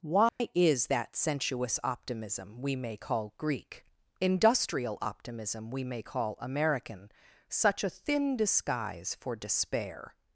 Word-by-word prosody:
Why 215 +8 +3
is 160 -8 +5
that 120 - -1
sensuous 135 -6 0
optimism 110 -4 -4
we 140 +1 -1
may 120 -4 -6
call 105 0 -3
Greek, 150 -4 -4 0.4
industrial 185 - +4
optimism 110 -1 -5
we 130 +2 -4
may 125 -2 -5
call 105 0 -3
American, 125 -7 -1 0.4
such 205 -1 +3
a 195 - +1
thin 280 - 0
disguise 215 -4 +1
for - - -6
despair? - - -2
130 Hz, 120 wpm, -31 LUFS, 115-180 Hz, 0.4 s, is